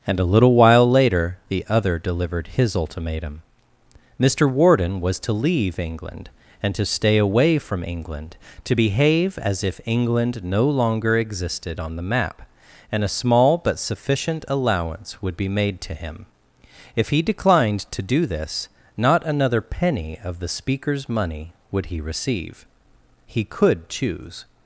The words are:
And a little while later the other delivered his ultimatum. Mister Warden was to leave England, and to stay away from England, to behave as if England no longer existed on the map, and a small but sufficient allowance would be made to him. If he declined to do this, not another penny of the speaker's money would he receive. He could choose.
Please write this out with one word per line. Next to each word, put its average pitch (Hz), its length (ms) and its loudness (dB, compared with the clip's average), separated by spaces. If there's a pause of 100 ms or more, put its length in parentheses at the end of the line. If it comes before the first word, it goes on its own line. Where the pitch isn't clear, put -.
And 95 120 0
a 92 60 2
little 113 300 6
while 120 340 8
later 95 480 2 (120)
the 92 200 -2
other 98 300 2
delivered 87 560 -2
his 123 200 2
ultimatum. 80 680 -4 (760)
Mister 131 300 2
Warden 127 520 4
was 90 220 -2
to 117 120 -4
leave 113 460 -2
England, 82 500 -8 (340)
and 101 120 -2
to 104 120 -2
stay 107 320 0
away 117 400 4
from 90 260 -4
England, 80 520 -8 (280)
to 127 100 0
behave 143 720 2
as 98 200 -2
if 95 220 -4
England 117 580 0
no 98 240 0
longer 113 500 0
existed 90 600 -4
on 82 180 -6
the 85 60 -6
map, 104 400 -4 (480)
and 107 140 -2
a 98 40 -2
small 123 500 4
but - 200 -2
sufficient - 680 -4
allowance 101 720 -2
would 92 160 -4
be 98 120 -2
made 101 340 -2
to - 120 -10
him. 80 320 -12 (680)
If 113 160 0
he 147 100 2
declined 160 600 2 (100)
to - 100 -8
do 131 240 0
this, 80 440 -6 (280)
not 135 280 2
another 139 360 2
penny 98 640 -4
of 87 140 -6
the 87 100 -6
speaker's 135 600 -4
money 82 440 -4 (180)
would 95 160 -2
he 82 140 -6
receive. 82 680 -6 (600)
He 110 180 -2
could 110 460 0
choose. - 560 -8 (200)